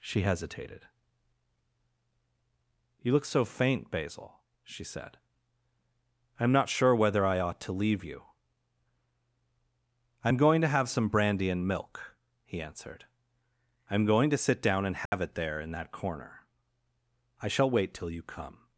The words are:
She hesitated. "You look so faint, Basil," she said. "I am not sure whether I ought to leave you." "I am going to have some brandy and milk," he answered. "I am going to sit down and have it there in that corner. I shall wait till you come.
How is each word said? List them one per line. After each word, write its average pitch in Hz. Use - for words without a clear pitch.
She 101
hesitated. 82
"You 120
look 143
so 131
faint, 127
Basil," -
she -
said. -
"I 120
am 120
not 135
sure 127
whether 104
I 95
ought 87
to 92
leave 104
you." 73
"I 117
am 123
going 151
to 147
have 131
some 113
brandy 101
and 90
milk," -
he -
answered. -
"I 98
am 104
going 117
to 143
sit -
down 98
and 95
have -
it 87
there 80
in 80
that 82
corner. 78
I 107
shall 131
wait 98
till 87
you 85
come. -